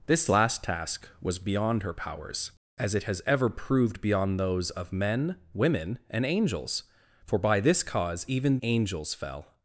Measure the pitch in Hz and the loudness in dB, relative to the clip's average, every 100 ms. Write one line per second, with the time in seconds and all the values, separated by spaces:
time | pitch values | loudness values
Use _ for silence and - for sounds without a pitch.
0 | - - - 98 117 - - 85 82 - | 2 2 4 4 4 0 -4 -4 -4 -6
1 | - - 92 90 - 98 110 117 95 85 | -10 -8 -4 -4 -2 0 2 0 -2 -6
2 | - 78 - - - - _ - 110 104 | -8 -10 -8 -8 -8 -12 _ -4 0 0
3 | - 95 - 139 123 - - 135 120 101 | -2 -4 0 2 2 -2 0 2 2 0
4 | 104 101 98 95 95 90 90 - 87 95 | 0 2 2 2 2 0 -2 -6 -6 -2
5 | 101 117 160 185 - 95 147 143 87 123 | 0 0 -2 -6 -10 0 2 2 -2 -8
6 | _ 110 131 185 202 85 62 - - _ | _ -2 0 0 0 -2 -2 -4 -6 _
7 | _ _ - 107 107 104 120 180 - 110 | _ _ -4 0 2 4 4 2 0 -2
8 | 87 87 - 131 143 131 117 117 104 87 | -2 -4 -4 0 2 2 2 2 2 -2
9 | 76 - 71 69 - _ | -4 -6 -8 -10 -14 _